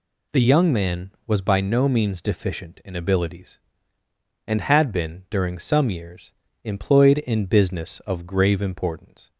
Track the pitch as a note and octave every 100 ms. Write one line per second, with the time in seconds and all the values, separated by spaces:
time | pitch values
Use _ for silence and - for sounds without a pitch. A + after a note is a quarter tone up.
0 | _ _ _ C3 A#2+ D3 F3+ A2+ F#2+ F2
1 | F#2 _ - G#2+ F#2+ F#2+ G2 A#2 C#3 A#2+
2 | G#2 F#2 G#2+ F#2+ G2+ - E2+ - - F2+
3 | F2 F#2+ E2+ F2+ F2+ _ _ _ _ _
4 | _ _ _ _ - G#2+ A#2 D3 D3 F#2
5 | D#2+ F2 - G2+ F2+ F2 - D3+ C3 F2
6 | E2+ F2+ - _ _ _ A2 G2+ - C#3
7 | C#3 C#3+ C#3 A2 G2 G#2+ F#2+ E2+ D#2+ -
8 | - F2 F2 F#2+ G2 G2 G2 F2+ F2 D#2+
9 | - _ _